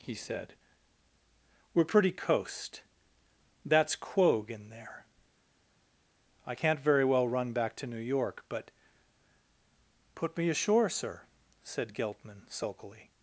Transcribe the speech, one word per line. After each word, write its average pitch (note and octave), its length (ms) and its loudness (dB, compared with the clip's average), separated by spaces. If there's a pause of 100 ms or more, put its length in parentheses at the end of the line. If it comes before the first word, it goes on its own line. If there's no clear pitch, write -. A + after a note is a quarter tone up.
he A#2 140 -8
said. F#2 400 -8 (1200)
"We're E3 100 6
pretty F#3+ 260 4
coast. - 720 -2 (800)
That's D#3 320 4
Quogue B2 540 2
in A2 200 -12
there. A2+ 360 -16 (1400)
I B2 100 -6
can't D#3 280 0
very C#3 240 6
well B2+ 240 4
run B2 240 -2
back A2+ 240 -2
to C3 100 -8
New A2+ 180 -8
York, B2 440 -2
but" - 220 -8 (1400)
"Put E3 240 -4
me E3+ 100 0
ashore, G#3 400 2
sir," - 380 -8 (360)
said A2+ 300 -6
Geltman G#2 580 -8
sulkily. G2+ 600 -10 (120)